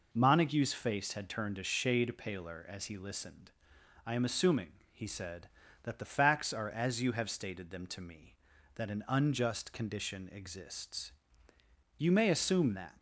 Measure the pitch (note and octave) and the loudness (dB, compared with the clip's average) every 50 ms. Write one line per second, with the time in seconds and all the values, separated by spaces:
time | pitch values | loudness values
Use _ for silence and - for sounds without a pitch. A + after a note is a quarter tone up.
0 | _ _ _ A2+ B2 C3+ D3 E3+ E3 C3+ C#3+ D3+ C#3 - - - - B2 G#2 G2+ | _ _ _ 6 6 8 8 8 6 4 4 2 2 2 0 -2 -2 -2 -2 -2
1 | F#2 - - G#2 G2+ F2+ - A2+ G#2+ G#2 G2 F#2+ F#2 - - - - B2+ B2 A#2+ | -4 -6 -6 -8 -8 -6 -6 -4 -4 -4 -4 -4 -4 -2 -2 0 2 2 2 2
2 | A#2+ A#2 A#2 - - A2+ G2+ F#2+ E2+ E2 E2 E2 E2+ - G2 G2 - - G#2+ F#2+ | 2 0 -2 -8 -8 -8 -6 -6 -8 -8 -10 -12 -12 -12 -10 -10 -8 -8 -8 -8
3 | F#2+ G2+ F#2+ - - F2+ D2+ - - - _ _ _ _ - - - - - - | -8 -8 -8 -8 -10 -12 -14 -18 -20 -20 _ _ _ _ -20 -20 -20 -20 -20 -12
4 | _ A#2 A#2 B2 B2 B2 - - - F#3 D#3+ A#2 F2 - - - - _ _ - | _ -4 -2 0 0 0 2 4 6 6 6 4 0 -6 -16 -20 -20 _ _ -10
5 | A2+ G2+ - - F#2+ F2 E2+ F2 - - _ - - - - _ - A#2+ A2 - | -8 -8 -6 -6 -8 -8 -8 -12 -14 -18 _ -20 -20 -20 -20 _ -10 -10 -8 -8
6 | G#2+ - - - C#3+ C#3+ D3+ D3 - - C3+ A2 A2 G#2 - A2 A#2+ C3 A#2+ A2+ | -10 -4 4 6 6 6 6 4 -2 -6 -4 -4 -4 -4 -2 -2 0 0 0 0
7 | B2 B2+ A2 A#2 A2+ G2+ - - - F#2+ F2+ F2 F#2 E2 F#2 F2+ F2+ F2 - - | 0 0 0 0 -4 -4 -6 -6 -6 -8 -8 -8 -10 -10 -10 -10 -10 -10 -10 -12
8 | F2+ E2+ E2 D#2+ D2+ - - _ _ _ - - - _ - - A2+ G2+ G#2 G#2 | -10 -14 -16 -18 -20 -20 -20 _ _ _ -20 -20 -20 _ -6 -6 -4 -4 -4 -6
9 | - - C3 C3+ C#3+ D3 C#3 B2 B2 A#2 G#2+ - - - - - A#2 G#2 G#2+ G2+ | -2 0 2 4 4 4 4 2 2 0 0 -4 -8 -10 -6 -6 -4 -4 -4 -4
10 | - - G2+ G2 F#2+ F2+ - G2+ F#2+ - - G2 E2 - - - - - - - | -6 -6 -6 -8 -10 -12 -12 -14 -12 -12 -12 -12 -12 -12 -12 -12 -12 -10 -10 -10
11 | - - - _ _ _ _ _ - - _ _ _ _ - _ _ _ _ - | -10 -10 -14 _ _ _ _ _ -20 -20 _ _ _ _ -20 _ _ _ _ -2
12 | C#3+ E3+ F3+ G#3 A3+ G#3 D#3+ - - - F#3+ F#3 D#3+ B2 G2 F#2+ F2 D2+ - - | 2 4 6 6 6 4 4 2 2 2 4 4 4 2 0 -2 -8 -12 -14 -16